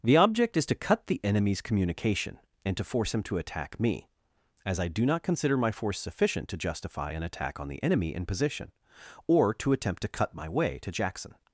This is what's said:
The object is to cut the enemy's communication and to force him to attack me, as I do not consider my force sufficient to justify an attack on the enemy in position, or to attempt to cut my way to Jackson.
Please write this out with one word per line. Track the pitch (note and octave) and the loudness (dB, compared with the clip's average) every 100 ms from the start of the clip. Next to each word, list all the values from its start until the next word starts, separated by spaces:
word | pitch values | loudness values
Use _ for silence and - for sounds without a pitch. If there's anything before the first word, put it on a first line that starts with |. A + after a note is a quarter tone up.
The | A2+ D3+ | 8 8
object | G#3 A3 A#3 E3 | 6 4 2 2
is | |
to | - | 0
cut | - - G#3+ | -2 2 0
the | - F#3+ | 2 -2
enemy's | G2+ G#2 G2+ G2 | 2 4 4 2
communication | - G#2 F2+ E2+ A2+ G2 - - _ _ | 0 2 2 0 0 0 -4 -10 _ _
and | G2 F#2 | -4 -4
to | |
force | G2 A#2+ G#2+ | -2 -2 0
him | A2+ | -2
to | - F#2 | -2 -4
attack | - E2 C#2+ - | -4 -6 -8 -2
me, | A2+ F2 - _ _ _ _ _ | 0 0 -8 _ _ _ _ _
as | G2+ F2+ | -4 -2
I | F2 | -2
do | E2 | 0
not | B2 E3 | 2 0
consider | - E3+ D3 C3+ | 0 0 2 2
my | A2+ | 0
force | - G#2+ G2+ | 0 -4 -4
sufficient | E2+ - G3+ F2+ - | -8 0 0 0 -6
to | E2+ | -4
justify | F2 - - - D2 | -4 -6 -8 -6 -6
an | D#2 | -6
attack | E2 - C#2 - | -8 -6 -8 -6
on | C#2+ | -8
the | C#2 | -4
enemy | E3 E3 D#2+ | 0 0 0
in | D#2+ F2+ | -4 -6
position, | F#2 D3 - - _ _ - - - - | -2 -2 -4 -14 _ _ -20 -20 -12 2
or | E3 G#2+ A2+ | 4 4 2
to | C3+ | 0
attempt | C3+ G#2 F2 | 0 0 -2
to | - | -6
cut | - G#2+ | -2 -4
my | D2+ D#2 | -4 -6
way | G#2+ C#3 C2+ | -2 -2 -4
to | - | -8
Jackson. | F2 F#2+ - - - _ | -4 -4 -4 -16 -20 _